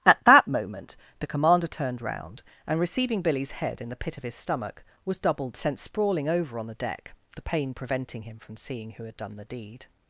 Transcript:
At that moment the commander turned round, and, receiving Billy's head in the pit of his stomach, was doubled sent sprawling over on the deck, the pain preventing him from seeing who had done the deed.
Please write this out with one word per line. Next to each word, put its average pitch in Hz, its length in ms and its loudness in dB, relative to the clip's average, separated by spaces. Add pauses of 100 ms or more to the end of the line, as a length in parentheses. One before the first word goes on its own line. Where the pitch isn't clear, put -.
At - 220 6
that 262 240 10
moment 104 480 -4 (240)
the - 80 -4
commander 165 400 4
turned 123 340 -4
round, 101 400 -8 (240)
and, 156 140 0
receiving 214 420 2
Billy's 139 380 0
head 117 220 -4
in 120 80 -8
the 120 80 -8
pit - 200 -4
of 131 60 -12
his 120 120 -6
stomach, 127 500 -4 (180)
was 190 140 -2
doubled 147 400 0
sent 143 200 0
sprawling 185 520 0
over 160 280 0
on 113 100 -6
the 113 60 -10
deck, - 400 -8 (220)
the - 60 -10
pain 139 320 -2
preventing 131 480 -4
him 110 160 -12
from - 180 -14
seeing 110 360 -8
who 113 120 -12
had 113 140 -12
done 104 180 -8
the 104 100 -12
deed. 113 420 -12 (220)